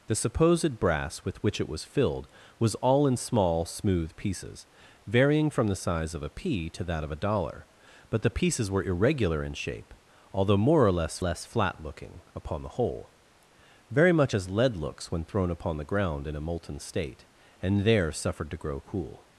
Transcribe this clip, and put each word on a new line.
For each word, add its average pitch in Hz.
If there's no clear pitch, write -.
The 113
supposed 160
brass 78
with -
which -
it -
was 78
filled 73
was 113
all 135
in 131
small, 85
smooth 85
pieces, -
varying 143
from 123
the 98
size 82
of 71
a 73
pea 92
to -
that 82
of 76
a 78
dollar; 101
but 110
the 117
pieces 127
were 95
irregular 95
in 71
shape, -
although 98
more 127
or 98
less 85
less 85
flat 101
looking, 76
upon 76
the 67
whole, 71
"very 156
much 151
as 92
lead 107
looks -
when 82
thrown 92
upon 82
the 73
ground 80
in 76
a 73
molten 78
state, -
and 101
there 98
suffered 82
to 80
grow 71
cool." -